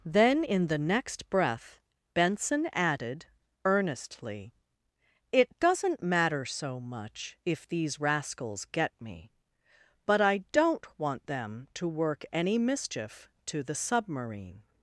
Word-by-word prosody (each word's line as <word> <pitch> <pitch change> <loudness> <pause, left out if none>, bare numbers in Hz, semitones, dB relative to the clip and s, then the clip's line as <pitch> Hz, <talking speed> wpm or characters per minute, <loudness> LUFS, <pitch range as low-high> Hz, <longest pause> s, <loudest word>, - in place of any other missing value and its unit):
Then, 230 - +6
in 190 - +1
the 155 -1 +1
next 190 - -1
breath, 170 -12 0 0.3
Benson 210 - +2
added, 145 -5 0 0.4
earnestly: 125 - -1 0.8
"It 255 -1 +7
doesn't 355 -2 +3
matter 165 -5 +3
so 130 +2 -5
much 120 -3 -10
if 165 -3 -2
these 155 -4 -2
rascals 145 -8 -2
get 160 -2 0
me, 100 -9 -15 0.7
but 210 0 +5
I 200 -1 +4
don't 315 +1 +4
want 145 -5 -4
them 125 -2 -7
to 175 - -3
work 155 -3 -2
any 180 +8 +1
mischief 260 +4 -2 0.2
to 150 -4 -3
the 150 +3 -6
submarine." 120 - -3
160 Hz, 120 wpm, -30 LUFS, 125-200 Hz, 0.8 s, It